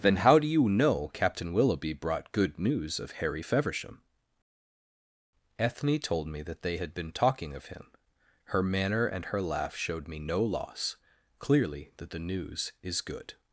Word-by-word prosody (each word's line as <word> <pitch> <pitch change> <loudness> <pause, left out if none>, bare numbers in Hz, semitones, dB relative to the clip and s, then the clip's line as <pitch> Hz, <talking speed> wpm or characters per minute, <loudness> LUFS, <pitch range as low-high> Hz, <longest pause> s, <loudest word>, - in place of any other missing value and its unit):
"Then 100 -1 +6
how 155 +11 +10
do 150 - -1
you 155 -5 +5
know 100 -1 +3
Captain 85 0 -1
Willoughby 80 -1 +2
brought 75 - -4
good - - +1
news 75 +1 -1
of - - -9
Harry - - -3
Feversham?" - - -1 1.6
"Ethne 145 +6 +1
told 80 - -2
me 75 -1 -8
that 80 +2 -10
they 85 -1 -2
had 85 -3 -5
been 85 -2 -7
talking 105 - +1
of 70 - -12
him. - - -15 0.5
Her 95 - +1
manner 95 +5 +1
and 90 -2 -5
her 100 - -2
laugh 90 -4 -3
showed 80 -3 -4
me 80 -2 -9
no 80 +7 -1
loss 110 -4 -3 0.4
clearly 115 - +1
that - - -13
the 85 - -7
news 90 +2 -4
is 90 -1 -1
good." - - -10
90 Hz, 170 wpm, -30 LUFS, 80-110 Hz, 1.6 s, how